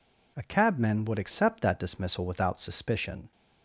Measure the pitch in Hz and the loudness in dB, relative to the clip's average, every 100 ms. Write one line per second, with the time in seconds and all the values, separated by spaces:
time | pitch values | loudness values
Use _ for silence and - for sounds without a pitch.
0 | _ _ _ - - - 226 151 113 107 | _ _ _ -16 -2 4 4 4 2 2
1 | 110 104 95 - 220 - 104 90 90 - | 0 -4 -4 2 2 4 0 2 -4 -4
2 | 92 - 90 90 92 - - - - - | -4 -2 -4 0 0 0 -6 -4 -2 -2
3 | - 78 113 _ _ _ | -4 -8 -14 _ _ _